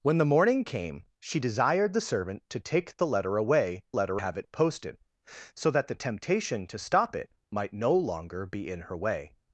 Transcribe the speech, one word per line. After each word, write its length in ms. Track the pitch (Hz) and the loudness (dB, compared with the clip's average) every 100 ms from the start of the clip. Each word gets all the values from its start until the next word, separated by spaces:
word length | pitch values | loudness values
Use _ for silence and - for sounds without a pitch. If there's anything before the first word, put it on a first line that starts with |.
When 140 | 139 165 | 4 4
the 80 | |
morning 380 | 147 147 208 262 | 6 6 6 4
came 420 | - 117 87 71 - _ | 0 -4 -6 -8 -14 _
she 200 | - 165 | -4 -2
desired 540 | 123 107 127 180 208 | 0 2 4 4 2
the 80 | 208 | 0
servant 420 | - 107 90 101 _ | -2 -2 -2 -8 _
to 100 | 120 | -10
take 380 | - 165 175 - | -2 -2 -2 -4
the 100 | 165 | 0
letter 300 | 101 95 104 | 2 0 0
away 460 | 110 151 95 90 _ | 2 2 2 -4 _
letter 300 | 120 95 95 | -2 0 0
have 200 | 95 95 | -2 -6
it 140 | - | -10
posted, 460 | - 160 - 85 - _ _ - - - | 0 0 0 -12 -12 _ _ -20 -20 -20
so 160 | - 160 | -2 2
that 160 | 143 - | 2 0
the 80 | |
temptation 720 | 117 131 104 - 208 - 113 90 | -6 -6 -6 -2 -2 -2 -6 -6
to 100 | 104 | -10
stop 360 | - 180 226 | 2 2 2
it 160 | 78 - _ _ | -6 -10 _ _
might 220 | 104 101 | -6 -6
no 200 | 104 117 | 0 2
longer 520 | 185 139 82 82 87 | 4 2 -4 -6 -8
be 240 | 95 101 85 | -6 -8 -6
in 120 | 90 | -8
her 160 | 82 90 | -8 -4
way. 380 | 104 85 73 _ _ | -2 -4 -8 _ _